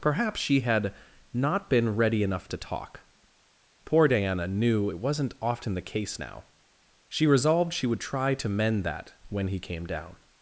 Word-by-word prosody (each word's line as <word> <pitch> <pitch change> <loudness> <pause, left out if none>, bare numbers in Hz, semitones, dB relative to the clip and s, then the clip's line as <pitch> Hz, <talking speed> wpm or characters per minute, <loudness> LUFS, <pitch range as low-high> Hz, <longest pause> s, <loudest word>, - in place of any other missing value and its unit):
Perhaps 205 +9 +1
she 140 -1 +3
had 110 -5 +1 0.4
not 150 +11 0
been 115 -4 +3
ready 110 -1 +3
enough 95 -1 -3
to - - -5
talk; - - -9 0.8
poor 160 0 +6
Diana 95 -9 +1
knew 105 +1 +2
it - - -4
wasn't 140 0 -1
often 120 -2 -2
the 90 - -4
case 105 -2 -5
now; - - -11 0.6
she 155 - +2
resolved 155 +5 +5
she 130 - -1
would 115 -3 0
try 135 0 0
to 135 -4 -4
mend 105 0 +1
that 85 -3 -6
when 100 -2 -3
he 95 -1 -4
came 85 -2 -8
down. - - -8
115 Hz, 175 wpm, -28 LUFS, 100-140 Hz, 0.8 s, poor